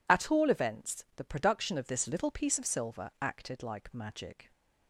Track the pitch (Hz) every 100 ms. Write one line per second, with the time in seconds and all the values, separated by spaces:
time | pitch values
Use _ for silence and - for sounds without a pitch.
0 | - 269 - 311 311 214 120 110 - -
1 | - - - 143 190 214 - 151 123 127
2 | - 165 302 - 285 - 247 147 113 113
3 | 95 _ 135 - - 127 120 104 - 123
4 | 107 - 85 - - _ _ _